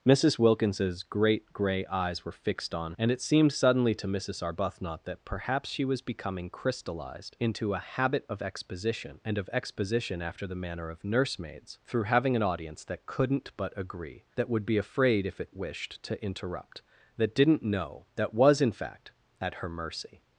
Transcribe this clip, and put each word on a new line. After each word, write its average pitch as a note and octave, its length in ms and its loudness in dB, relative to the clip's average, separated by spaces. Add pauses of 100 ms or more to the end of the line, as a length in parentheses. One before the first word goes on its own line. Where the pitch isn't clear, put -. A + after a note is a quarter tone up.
Missus C#3 360 6
Wilkins's G#2 640 4
great G#2+ 500 0
grey F#2+ 320 0
eyes F2+ 400 -4
were E2+ 60 -8
fixed - 420 -4
on E2 240 -6
and A2+ 140 2
it B2+ 100 -2
seemed D#3 300 4
suddenly B2 440 4
to - 120 -6
Missus F#2+ 340 -4
Arbuthnot E2+ 600 -4
that - 220 -8
perhaps B2+ 440 -4
she - 140 -4
was C3 180 -2
becoming F#2 480 -6
crystallized - 920 -6
into A2 320 0
a F#2+ 100 -4
habit C3 460 -2
of G#2 120 -6
exposition, G2+ 840 -6
and G#2+ 120 0
of G2 140 -4
exposition G#2+ 720 -2
after E2+ 260 -6
the F2+ 80 -6
manner E2+ 340 -6
of E2 140 -12
nursemaids, G2+ 800 -2
through A#2 200 -2
having A#2+ 340 2
an A2 60 2
audience D#2+ 420 -4
that - 200 -10
couldn't C3 520 0
but F#2+ 200 -4
agree, F2+ 460 -8 (140)
that A#2+ 120 -2
would A2 160 0
be G#2+ 120 2
afraid, A2 480 2
if - 160 -6
it - 100 -6
wished, - 520 -8
to - 200 -6
interrupt, F#2 580 -8 (360)
that A2 180 2
didn't D3 280 6
know, F#2+ 420 -2 (100)
that G#2+ 180 -2
was, C3+ 280 8
in B2 100 4
fact, - 400 -10 (300)
at F2+ 140 -4
her F#2 140 -6
mercy. E2 520 -8 (180)